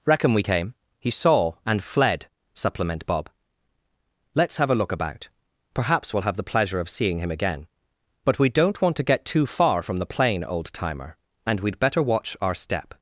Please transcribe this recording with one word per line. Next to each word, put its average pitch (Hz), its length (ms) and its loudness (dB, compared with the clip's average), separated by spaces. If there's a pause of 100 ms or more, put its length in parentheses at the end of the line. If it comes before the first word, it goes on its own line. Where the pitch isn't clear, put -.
"Reckon 151 280 4
we 104 100 2
came, 95 340 -2 (240)
he 123 120 -2
saw, 110 420 2 (120)
and 107 180 0
fled," 113 440 0 (260)
supplement 85 520 -2
Bob. 80 240 -2 (1040)
"Let's 160 220 2
have 139 140 0
a 127 40 4
look 107 160 0
about. 80 380 -6 (440)
Perhaps 131 400 -2
we'll 101 120 0
have 98 140 -2
the 101 60 -6
pleasure 95 360 0
of 85 100 -4
seeing 90 300 0
him 85 120 -4
again, 80 360 -4 (560)
but 131 160 2
we 135 100 6
don't 156 320 2
want 170 160 2
to 139 60 -4
get - 220 2
too 151 200 2
far 120 360 2
from 92 160 -4
the 90 80 -2
plane, 107 380 0
Old 85 300 -4
Timer, 76 440 -8 (280)
and 110 140 0
we'd 101 200 -2
better 139 220 0
watch 117 400 -2
our 92 120 0
step. - 480 -4